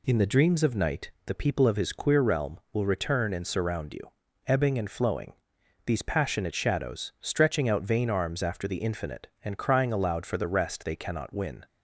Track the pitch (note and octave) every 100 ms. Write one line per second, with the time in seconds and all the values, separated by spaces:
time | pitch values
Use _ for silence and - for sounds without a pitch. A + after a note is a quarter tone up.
0 | - A#2 G2+ B2+ E3 E3 D3+ A2+ E2 C#2+
1 | - _ - - C#3+ - B2 G#2 F2+ -
2 | C#3+ D3 A#2+ D#2+ C#2+ D#2+ _ G#2 G2 F#2+
3 | - C3+ G#2+ F2+ F2 G2 F2 E2+ D2+ -
4 | - _ _ _ - C3+ C#3+ C3 G#2 -
5 | A#2+ C#2 - - _ _ _ _ - A2+
6 | - D#3+ C#3 - F2+ - B2 F2+ B1 -
7 | - _ - - D#3 - B2+ G#2 G2 A2+
8 | A#2+ G2 E2+ E2+ F2 - F#2+ F#2+ A2+ G#2+
9 | D2+ A#1 - _ G#2+ G2 - C3 B2+ G#2+
10 | F#2 E2+ - G2 F2 F#2+ E2+ - - D#2+
11 | - E2 - G2 F#2 A1 - _